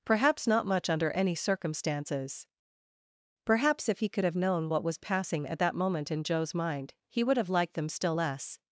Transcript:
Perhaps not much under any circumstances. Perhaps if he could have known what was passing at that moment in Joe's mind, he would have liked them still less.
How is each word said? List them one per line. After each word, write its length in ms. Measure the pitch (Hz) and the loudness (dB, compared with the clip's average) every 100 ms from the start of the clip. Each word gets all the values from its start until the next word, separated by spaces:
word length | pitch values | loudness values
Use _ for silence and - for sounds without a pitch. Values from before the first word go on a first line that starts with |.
Perhaps 420 | - 220 277 302 226 | 2 4 4 2 2
not 180 | 220 | 2
much 240 | 190 190 - | 4 0 2
under 220 | 160 156 | 0 2
any 240 | - 190 | 2 0
circumstances. 1120 | 170 - 190 165 156 160 147 147 139 135 - - _ _ _ _ _ _ _ _ _ | 0 0 0 -2 -2 -2 -2 -2 -4 -4 -10 -16 _ _ _ _ _ _ _ _ _
Perhaps 440 | - 226 294 302 - | 2 4 4 2 0
if 100 | 196 | 0
he 100 | 208 | 0
could 160 | - | 0
have 120 | 180 175 | 0 2
known 340 | 185 180 160 | 0 0 0
what 140 | 160 | 0
was 140 | 165 160 | 0 -4
passing 500 | - 190 190 156 143 | -4 -4 -2 -4 -4
at 140 | 160 | 0
that 160 | 175 | 0
moment 360 | 170 185 170 143 | 0 0 -2 -2
in 120 | 156 | -4
Joe's 300 | 156 160 160 | 0 -2 -2
mind, 420 | 170 165 143 135 _ _ | -2 -4 -4 -8 _ _
he 160 | 233 | -2
would 140 | 233 254 | 2 2
have 120 | 180 | 2
liked 260 | 185 175 | 0 0
them 140 | - 156 | -2 -4
still 260 | - 180 | -2 0
less. 460 | 160 160 139 - - _ | 0 -2 -4 -12 -16 _